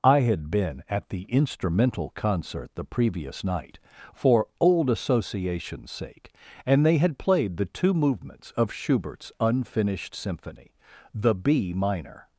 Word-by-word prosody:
I 135 +2 +8
had 105 - 0
been 85 -7 -1
at 100 0 -3
the 95 -2 -6
instrumental 120 - +1
concert 100 -6 -3
the - - -6
previous 90 - -2
night, 90 -4 -4 0.4
for 120 -5 +4
old 170 -5 +5
association's 100 -8 -2
sake, - - -12 0.3
and 135 +3 +5
they 160 +1 +6
had 160 -2 +1
played 110 - +1
the 100 - 0
two 185 - +1
movements 145 -7 -2
of - - 0
Schubert's - - -2
unfinished 115 -4 0
symphony - - -9 0.4
the 115 +1 +3
B 95 -2 +1
minor. 95 -5 -4
110 Hz, 135 wpm, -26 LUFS, 95-135 Hz, 0.4 s, I